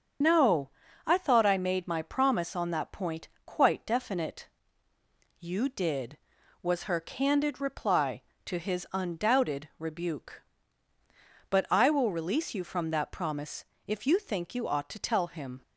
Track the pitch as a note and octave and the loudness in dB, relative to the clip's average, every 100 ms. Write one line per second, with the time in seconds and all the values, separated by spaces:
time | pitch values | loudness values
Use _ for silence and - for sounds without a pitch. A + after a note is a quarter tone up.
0 | _ _ D4+ E4+ B3+ D#3+ C3+ _ _ - | _ _ 4 6 6 4 -2 _ _ -10
1 | - F#4 - A#3+ G#3 F#3+ F#3 F#3 F3+ E3 | 0 0 4 4 6 2 0 -2 -2 -4
2 | D#3+ - C4+ G#3+ E3+ F3+ F3 E3 - - | -4 0 2 2 -2 -4 -2 -2 -4 -6
3 | F3+ D#3+ - _ - - B3+ D#3 - A#3+ | -6 -6 -12 _ -14 4 4 4 -2 -2
4 | - F3+ D#3 - - _ _ _ _ _ | -2 -4 -4 -8 -20 _ _ _ _ _
5 | _ _ _ _ E3+ F#3 C4 - F3 C#3 | _ _ _ _ -6 -2 -2 -2 -2 -2
6 | A#2+ C#3 _ _ _ _ F3 F3 - E3+ | -6 -12 _ _ _ _ -2 -2 0 -4
7 | - - C#4 C#4+ D4 C4 C#4 - G#3+ F3 | -4 -2 0 2 0 -2 -6 -4 2 2
8 | C#3 A#2 _ _ - F3+ F#3 F3+ - F#3+ | 2 -4 _ _ -8 -6 -2 -4 -4 -4
9 | F3+ E3 G#3+ C4 F#3+ C#3 C#3+ _ D#3+ D#3 | -4 -2 2 2 2 -4 -8 _ -8 -4
10 | F3 D3+ - - _ _ _ _ _ _ | -4 -4 -8 -20 _ _ _ _ _ _
11 | _ _ _ - _ F#3+ - F#3+ C4 D4 | _ _ _ -20 _ 0 4 4 4 4
12 | A#3+ E3 D#3+ C4 - G3 F3 F#3 D#3+ D#3+ | 0 0 -2 -2 -2 -6 -4 -4 -2 -2
13 | C#3+ - E3 D3 D3 - - _ - G#3+ | -4 -4 -4 -4 -8 -12 -18 _ -8 -4
14 | C4 F#4+ - F#3+ E3+ A#3+ A#3 - - - | 0 0 0 -6 -4 -6 -2 -4 -4 -10
15 | - A3 F3 E3 C3+ B2+ _ | -2 0 0 -6 -8 -10 _